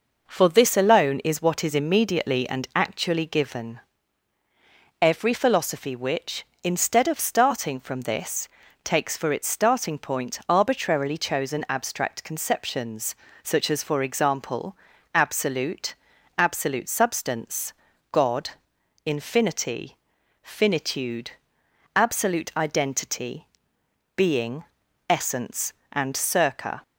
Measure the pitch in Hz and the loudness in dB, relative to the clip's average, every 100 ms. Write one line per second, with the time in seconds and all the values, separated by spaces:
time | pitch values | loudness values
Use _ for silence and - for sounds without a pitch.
0 | _ _ _ - 185 220 247 202 196 226 | _ _ _ 4 6 8 6 4 6 6
1 | 143 139 160 151 165 156 160 147 151 196 | 6 0 -2 2 0 0 0 0 2 2
2 | 220 175 - 127 127 131 127 - 156 - | 4 0 0 0 0 -4 -2 0 0 -2
3 | - 165 160 156 139 123 113 117 _ _ | -2 -2 0 -2 -2 -6 -10 -14 _ _
4 | _ _ _ _ _ _ _ _ _ _ | _ _ _ _ _ _ _ _ _ _
5 | 165 160 226 240 247 175 - 151 139 123 | 2 4 0 2 4 2 0 -8 -8 -6
6 | 127 160 - - - _ 180 180 - 233 | -4 -4 -6 -12 -12 _ -4 -2 2 4
7 | 269 302 - 233 262 269 160 131 - 131 | 2 -2 0 4 4 2 -6 -8 -6 -6
8 | 120 110 180 - - _ - _ - 160 | -4 -6 -4 -8 -8 _ -20 _ 0 0
9 | - - 160 143 - - 220 254 - 151 | 0 -4 -2 -2 -4 2 2 2 -2 -6
10 | - 131 123 - - 180 208 262 - 151 | -4 -6 -4 -8 2 4 4 0 0 0
11 | 139 156 - 143 135 147 - 135 - - | 0 -4 -2 -2 -2 -4 -4 -4 -6 -4
12 | 139 - - 160 - 240 - 139 117 110 | -4 -4 -10 -8 -2 -2 -2 -6 -6 -6
13 | - - - - - 156 - 147 - 147 | -8 -8 -20 -16 -2 0 0 -2 0 -2
14 | 135 - 147 135 - 123 - - _ _ | -2 0 0 0 -4 -6 -6 -12 _ _
15 | _ 165 147 - 151 127 135 - - - | _ 2 2 0 -2 -2 -4 -6 -10 -12
16 | _ _ _ - 175 - 156 131 - - | _ _ _ 0 0 0 -4 -4 -6 2
17 | 240 - - 117 - - - _ _ _ | 2 2 -4 -6 -6 -8 -8 _ _ _
18 | _ 156 127 123 - - _ _ _ _ | _ 0 2 0 -6 -16 _ _ _ _
19 | - 147 - 233 214 - - 117 - _ | -6 -6 0 0 2 -2 -6 -6 -10 _
20 | _ _ _ _ - - 214 165 - 143 | _ _ _ _ -20 0 2 2 -2 -6
21 | 123 117 - - _ _ _ _ _ 190 | -6 -6 -10 -20 _ _ _ _ _ 0
22 | 233 - 202 170 - 160 156 156 139 131 | 0 0 0 -2 -4 -4 0 0 -2 -4
23 | - - 123 151 _ _ _ _ _ _ | -6 -6 -6 -10 _ _ _ _ _ _
24 | _ - 190 135 117 139 - _ _ _ | _ 0 2 2 -2 -8 -14 _ _ _
25 | - 170 - 127 117 - - _ _ 147 | 0 0 2 -4 -6 -6 -8 _ _ -4
26 | 135 135 - 185 147 - - - _ | -2 -2 0 2 2 0 -8 -8 _